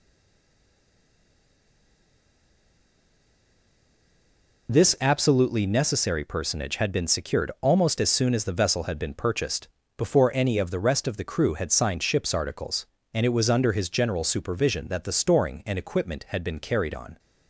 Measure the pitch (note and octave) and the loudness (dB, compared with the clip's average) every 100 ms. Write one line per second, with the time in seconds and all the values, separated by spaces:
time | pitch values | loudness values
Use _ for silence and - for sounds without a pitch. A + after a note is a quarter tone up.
0 | _ _ _ _ _ _ _ _ _ _ | _ _ _ _ _ _ _ _ _ _
1 | _ _ _ _ _ _ _ _ _ _ | _ _ _ _ _ _ _ _ _ _
2 | _ _ _ _ _ _ _ _ _ _ | _ _ _ _ _ _ _ _ _ _
3 | _ _ _ _ _ _ _ _ _ _ | _ _ _ _ _ _ _ _ _ _
4 | _ _ _ _ _ _ - B2 F#3 - | _ _ _ _ _ _ 4 6 6 4
5 | C3+ D3 - C3 B2+ A2+ G2 A2+ D3 C#3+ | 2 4 4 4 4 2 2 2 2 0
6 | G#2 D#2+ C#2+ E2+ C#2+ D#2 C#2 - G#2 F#2 | 0 -2 -2 -4 -4 -6 -6 -4 -2 -2
7 | E2+ - - B2 D2+ - C3 F3+ E3 - | -2 -2 0 0 0 -2 2 4 2 2
8 | F#2+ - B2+ A#2 F#2+ F2 G2+ F2 E2+ D#2 | 0 2 2 0 -2 0 0 0 -4 -4
9 | D#2 - A#2 - C#2+ - - _ _ - | -6 -4 -4 -2 -4 -6 -10 _ _ -8
10 | A#2 C#3+ B2+ C3 C3 G#2 F2+ F#2 G#2+ C#3 | 2 4 4 2 0 0 -2 0 0 0
11 | C#3 G#2+ - - C3+ D2+ F#2 - A2 E2+ | -4 -6 -6 0 0 0 -2 0 0 -2
12 | - D3 - E2+ D2 - - - - _ | -2 -2 -2 -4 -4 -8 -8 -8 -8 _
13 | _ A2+ A#2+ A#2+ A2 A#2+ B2+ G2+ F2+ - | _ 0 2 2 2 4 2 0 -2 -2
14 | A#2+ F2+ E2 G#2 - F2+ C3+ F#2+ C#2 F2+ | 0 0 -2 -2 -4 -2 -2 -2 -6 -6
15 | G2+ - - E3 D#2+ C2+ - F#2+ - F#3 | -4 -2 2 2 2 -6 -6 -6 -4 -4
16 | B2 D2+ - F#2+ E2+ D#2+ - A#2 D#2+ C#2 | -4 -8 -6 -6 -4 -8 -4 -2 -2 -6
17 | A1+ E2 _ _ | -12 -18 _ _